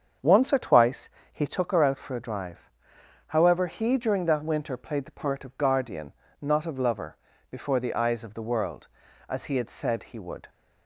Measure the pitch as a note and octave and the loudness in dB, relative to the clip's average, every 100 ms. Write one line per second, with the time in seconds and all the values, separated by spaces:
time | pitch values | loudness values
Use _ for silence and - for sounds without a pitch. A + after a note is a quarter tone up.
0 | _ _ C#3 G3+ C4 C4+ - C3 A#2+ C#3 | _ _ 4 6 6 0 6 6 6 0
1 | - _ _ - D3 - F3 F3+ C#3+ C3+ | -8 _ _ -6 -4 -2 0 2 2 0
2 | - B2 A#2 G#2 F2+ F2 _ _ _ - | -6 -8 -4 -6 -6 -10 _ _ _ -20
3 | - - _ D#3 F3 F3 F3+ - A3+ B3+ | -20 -20 _ 4 4 4 0 -2 0 0
4 | A#3 G3+ E3 D3+ D#3 D3+ C#3+ C3 - D#3 | 2 0 2 0 0 -2 -2 -8 -4 -6
5 | C#3 - D3 C#3 B2 - C#3 C3+ B2+ E2+ | -6 -6 -4 -4 -8 -2 0 2 -2 -8
6 | D2 _ _ _ C#3+ D3+ D#3+ C3 B2 G#2+ | -8 _ _ _ -2 0 0 0 0 0
7 | E2+ - _ _ _ B2+ - C3 A#2+ - | -6 -10 _ _ _ -10 -2 -2 0 0
8 | A#2+ A#2 A2 A2 A2 A#2 F#2 D2 - _ | 0 -2 -6 -10 -4 -2 -2 -6 -18 _
9 | _ - - - - C3 A#2+ - C3+ A#2 | _ -20 -10 -6 -2 -4 -2 -4 -2 -4
10 | - A2+ F2 C#2 - _ _ _ | -6 -12 -10 -10 -12 _ _ _